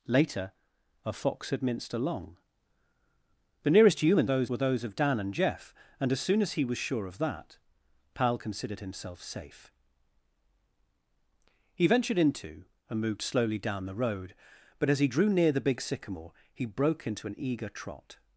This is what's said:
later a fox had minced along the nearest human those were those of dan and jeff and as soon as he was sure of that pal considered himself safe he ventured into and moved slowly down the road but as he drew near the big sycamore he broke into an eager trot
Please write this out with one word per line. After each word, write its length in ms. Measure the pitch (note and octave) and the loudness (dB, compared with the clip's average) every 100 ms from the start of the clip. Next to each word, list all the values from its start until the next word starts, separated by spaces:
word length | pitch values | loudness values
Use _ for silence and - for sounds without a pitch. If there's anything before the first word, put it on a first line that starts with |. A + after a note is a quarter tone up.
| - | 2
later 440 | B2+ D#3+ - F#2+ _ _ _ _ _ | 2 2 -2 -6 _ _ _ _ _
a 80 | A2+ | -8
fox 380 | - C#3 - - | -2 -4 -4 -6
had 100 | C3 | -2
minced 320 | B2+ A#2 - | -2 -4 -4
along 440 | A#2 C#3+ B2+ E2+ F2 _ _ _ _ _ _ _ _ _ _ _ _ | -4 -4 -4 -10 -18 _ _ _ _ _ _ _ _ _ _ _ _
the 60 | D3 | 4
nearest 300 | F#3 A3 - | 8 8 6
human 280 | D#3 G3 A2 | 4 4 4
those 260 | C3 A#2+ | 0 0
were 80 | A#2+ | 0
those 260 | C3+ B2+ | 0 0
of 120 | A#2 G2 | -2 -2
dan 220 | C#3+ A#2+ | 0 0
and 160 | G2 | -2
jeff 400 | A#2+ F3 F2 - - - _ | 0 -2 -2 -14 -20 -20 _
and 120 | C3 | -2
as 80 | C3 | -2
soon 220 | - G#3 | 0 0
as 120 | G3+ | 0
he 120 | - B2 | 0 -2
was 120 | A#2+ | -2
sure 280 | - B2 F#2+ | -4 -4 -6
of 120 | G2 | -4
that 400 | D3+ D#2+ - - _ _ _ _ _ | -6 -6 -14 -20 _ _ _ _ _
pal 240 | - B2+ A#2+ | -2 0 0
considered 420 | A2 G2+ G#2+ G2+ | -6 -6 -8 -8
himself 420 | F#2+ - F#2+ F2 | -8 -10 -12 -14
safe 500 | - G2+ D2 - - _ _ _ _ _ _ _ _ _ _ _ _ _ _ _ _ _ _ _ _ - | -12 -12 -14 -20 -20 _ _ _ _ _ _ _ _ _ _ _ _ _ _ _ _ _ _ _ _ 0
he 100 | E3+ | 4
ventured 320 | B3 A#3 F#3+ | 4 2 4
into 460 | D3+ - D#2+ E2 F2 _ _ | 4 2 -12 -14 -20 _ _
and 100 | A2 | -2
moved 220 | A2 G#2 | -2 -2
slowly 380 | - B2+ A#2 G#2+ | -2 0 0 -2
down 260 | A2+ G2+ F#2+ | -4 -4 -6
the 80 | |
road 400 | F#2+ B2 G2+ F#2 - - - - _ | -2 -2 -2 -8 -18 -20 -20 -20 _
but 100 | C#3 | 0
as 80 | C3+ | 4
he 100 | C#3+ | 2
drew 220 | A#2+ G#3+ | 4 4
near 220 | F#3+ E3 | 6 4
the 80 | C3+ | 4
big 200 | A#2 B2 | 0 0
sycamore 520 | - C3 - F2 E2 _ _ | -4 -6 -6 -10 -10 _ _
he 140 | - A#2+ | -8 -6
broke 400 | G2+ C#3+ D#3+ C3 | 0 0 0 -4
into 220 | G#2 G#2 | -4 -6
an 80 | G2+ | -6
eager 300 | C3 A#2+ G#2 | -4 -4 -6
trot 500 | - - C#2+ _ - _ | -8 -12 -14 _ -20 _